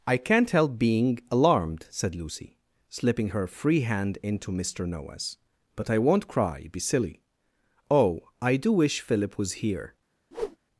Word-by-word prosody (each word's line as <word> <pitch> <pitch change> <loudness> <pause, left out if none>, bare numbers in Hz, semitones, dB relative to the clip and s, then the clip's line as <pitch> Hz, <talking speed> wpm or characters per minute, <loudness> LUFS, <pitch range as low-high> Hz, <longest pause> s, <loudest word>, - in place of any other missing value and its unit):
'I 125 - +4
can't 225 - +4
help 155 - +3
being 120 +1 +3
alarmed,' 120 - +3
said - - -3
Lucy, 80 -2 -10 0.3
slipping 115 -3 -1
her 100 -3 -3
free 150 - +1
hand 100 -5 -2
into 105 0 -4
Mister 90 -1 -4
Noah's, 85 -5 -7 0.4
'but - - -5
I 110 - +3
won't 165 - +3
cry 80 -10 -2
be - - -9
silly. - - -1 0.7
Oh, - - +5 0.2
I 125 +2 +3
do 225 +12 +2
wish 150 -7 +3
Philip 100 -4 -2
was 100 -3 -2
here.' 105 -2 -5
115 Hz, 150 wpm, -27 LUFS, 95-135 Hz, 0.7 s, Oh